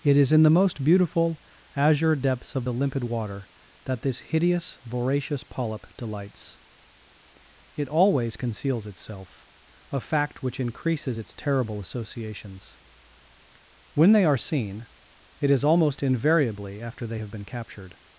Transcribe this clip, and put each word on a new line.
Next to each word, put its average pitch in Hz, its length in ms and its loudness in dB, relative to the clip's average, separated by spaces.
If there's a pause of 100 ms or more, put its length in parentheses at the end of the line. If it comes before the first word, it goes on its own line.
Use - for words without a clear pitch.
It 143 140 6
is 139 140 6
in 156 120 8
the 156 60 8
most 175 340 4
beautiful 165 560 2 (360)
azure 151 400 4
depths 131 400 -2
of 127 100 -2
the 123 100 -2
limpid 131 320 -2
water 107 440 -4 (360)
that 131 180 -4
this 131 180 -2
hideous, 170 680 -2
voracious 131 560 -2
polyp 110 540 -6
delights. 104 640 -10 (1160)
It 143 120 -4
always 151 480 2
conceals 120 500 -2
itself, 98 640 -12 (420)
a 139 80 -2
fact 147 440 -2
which 127 180 -4
increases 127 580 -4
its 113 160 -10
terrible 117 480 -2
associations. 107 960 -10 (1200)
When 175 180 6
they 208 120 6
are 147 120 4
seen, 110 500 -4 (540)
it 139 100 2
is 131 140 4
almost 156 380 2
invariably 117 760 0
after 117 260 -8
they 113 120 -4
have 107 140 -6
been 104 140 -8
captured. 101 520 -10 (220)